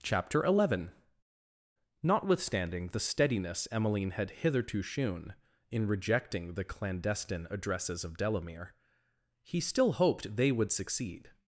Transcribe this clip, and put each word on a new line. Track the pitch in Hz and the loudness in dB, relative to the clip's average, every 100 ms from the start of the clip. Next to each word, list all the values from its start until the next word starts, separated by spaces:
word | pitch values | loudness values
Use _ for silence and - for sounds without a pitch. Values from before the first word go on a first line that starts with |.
CHAPTER | - 95 - 147 | 0 0 2 2
eleven | 165 202 202 95 85 - _ _ _ _ _ _ _ _ _ _ | 4 4 4 2 -2 -12 _ _ _ _ _ _ _ _ _ _
Notwithstanding | 156 196 196 180 - 98 85 87 90 | 2 2 4 2 2 0 0 -2 -4
the | 107 | -2
steadiness | - - 143 113 87 92 - | -2 2 2 2 -2 -4 -2
Emmeline | 113 110 104 95 | 0 2 2 0
had | 90 95 | -2 -4
hitherto | - 165 135 - 104 | 0 0 0 0 -4
shewn | 92 - 127 85 82 - _ _ _ | -4 -2 -2 -4 -10 -16 _ _ _
in | 113 107 | -2 0
rejecting | 101 101 117 - 95 87 | 0 2 2 2 -6 -4
the | 90 | -6
clandestine | 90 - 101 92 101 104 - 90 82 | -6 -4 -4 -2 0 -2 -4 -6 -4
addresses | 101 101 92 - 85 | -6 -2 -2 -2 -4
of | 85 80 | -6 -2
Delamere, | 104 104 85 82 90 _ _ _ _ _ _ _ | 0 0 -4 -10 -14 _ _ _ _ _ _ _
he | - 175 | -4 -2
still | - - 254 | 0 2 2
hoped | 117 180 - - | 6 4 4 -4
they | 107 139 | 2 2
would | 117 104 | 4 2
succeed. | - - - 110 - - _ _ | 0 -2 -4 -4 -8 -18 _ _